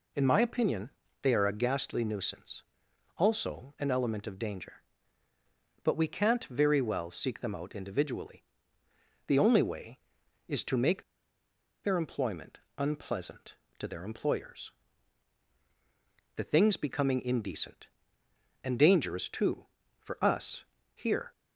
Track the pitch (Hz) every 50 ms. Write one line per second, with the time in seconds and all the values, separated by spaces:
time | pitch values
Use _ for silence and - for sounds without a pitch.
0 | _ _ _ 147 139 131 131 180 240 240 - - 240 170 117 92 104 - _ _
1 | _ _ _ _ - 135 120 107 101 101 104 104 120 123 135 139 - - - 123
2 | 117 107 107 98 - - - - _ - - - _ _ _ _ _ _ _ _
3 | _ _ _ - 165 214 220 - - - 76 - - 139 - - 147 139 127 131
4 | 127 113 107 104 101 107 95 95 113 107 101 92 - - - - _ _ _ _
5 | _ _ _ _ _ _ _ _ _ _ _ _ _ _ _ _ _ 160 139 151
6 | 160 151 - - 208 214 240 240 - - 127 123 147 147 147 143 127 110 98 90
7 | 85 87 - - - 131 117 - - 113 101 85 87 101 - 101 95 95 98 127
8 | 151 143 123 95 82 - - - _ _ _ _ _ _ _ _ _ _ _ _
9 | _ _ _ _ _ - 139 135 160 226 254 190 123 92 80 76 76 107 127 _
10 | _ _ _ _ _ _ _ _ _ - 147 127 - - 135 120 120 151 190 -
11 | - _ _ _ _ _ _ _ _ _ _ _ _ _ _ _ _ 202 190 175
12 | 160 - - - 131 113 98 80 71 - - - _ _ _ - 139 147 151 147
13 | - - 117 92 90 - - - _ - - _ _ _ _ _ - 95 92 85
14 | 87 104 110 - - 147 131 101 - - - - - - _ _ _ _ _ _
15 | _ _ _ _ _ _ _ _ _ _ _ _ _ _ _ _ _ _ _ _
16 | _ _ _ _ _ _ _ - - - - 156 208 220 202 - - 131 - -
17 | 143 135 131 127 - 123 127 120 101 98 80 - - - - _ - _ _ _
18 | _ _ _ _ _ _ _ _ _ _ _ _ - 131 123 113 139 175 196 165
19 | - 90 85 92 - - - - 214 170 - - - _ _ _ _ _ _ _
20 | _ - - _ - 208 - - - - - - - _ _ _ _ _ _ -
21 | - 233 190 123 - - _ _ _ _ _